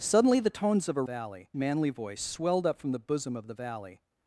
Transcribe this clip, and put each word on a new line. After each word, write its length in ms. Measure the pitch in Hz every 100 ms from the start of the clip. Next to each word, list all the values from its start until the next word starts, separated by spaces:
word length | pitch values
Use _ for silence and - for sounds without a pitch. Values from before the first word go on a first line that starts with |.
Suddenly 380 | - 208 254 254
the 100 | 220
tones 400 | - 208 208 170
of 80 | 139
a 60 |
valley, 460 | 131 123 110 95 95
manly 360 | 139 139 151 151
voice 320 | 123 104 101
swelled 440 | - - 170 185 170
up 140 | 147
from 140 | 143
the 40 | 123
bosom 380 | 110 147 139 120
of 100 | 107
the 80 |
valley. 460 | 113 123 113 98 92 _ _